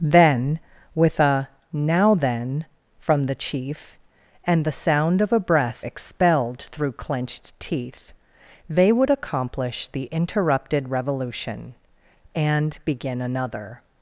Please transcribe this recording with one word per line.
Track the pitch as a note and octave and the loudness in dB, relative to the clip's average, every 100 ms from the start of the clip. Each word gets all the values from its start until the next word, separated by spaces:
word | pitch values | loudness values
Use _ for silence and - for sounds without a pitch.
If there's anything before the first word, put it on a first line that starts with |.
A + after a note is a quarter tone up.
Then, | D3+ E3+ D#3+ B2+ C3 D#3 _ - _ | 6 6 6 4 0 -4 _ -20 _
with | D#3+ D#3+ - | 2 2 4
a | C#3+ C3+ C3 _ _ | 2 2 -2 _ _
"Now, | D3 D3 E3+ G#3 | -4 0 4 4
then!" | G3+ C3+ A#2+ A#2+ C#3+ - _ _ _ | 4 0 -2 -4 -6 -8 _ _ _
from | - D3 | 0 0
the | C3+ | 0
chief, | C#3 - C#3 C3 D3 - - _ _ _ _ | -4 -6 -6 -6 -10 -14 -20 _ _ _ _
and | - E3+ | 0 2
the | D3+ | 0
sound | - - D3 D#3+ F#3 | -2 0 2 2 0
of | G#3 | 2
a | A#3 | 0
breath | F3+ D#3+ A#2+ - | 2 2 2 -6
expelled | - - - - F3 D#3 A#2+ B2 - | -10 -10 -12 2 2 4 0 -6 -14
through | - C#3+ | -6 -6
clenched | - - C3 B2+ - - _ | -6 -6 -6 -6 -8 -12 _
teeth, | - D#3 B2 - - - _ _ - - - | -6 -6 -6 -14 -20 -20 _ _ -20 -20 -4
they | D#3 F#3 | 4 4
would | A#3 C4 | 4 2
accomplish | C#4 - C#3+ B2+ - B2+ - - | 0 0 -4 -4 -4 -6 -6 -8
the | C#3 B2+ | -8 -6
interrupted | D#3+ E3+ G#3+ E3 C3+ - D3+ B2+ | -4 -2 0 2 0 0 -4 -2
revolution | B2+ B2+ C#3 B2+ - - A2 A2+ - _ _ _ _ _ | -4 -2 -4 -4 -6 -8 -10 -12 -18 _ _ _ _ _
and | E3 D3+ D3+ D3+ - | -2 0 0 -2 -4
begin | - C3 C3+ B2 | -6 -4 -4 -4
another. | B2 C3 B2+ A#2 G2+ A#2+ _ _ | -4 -4 -4 -8 -12 -16 _ _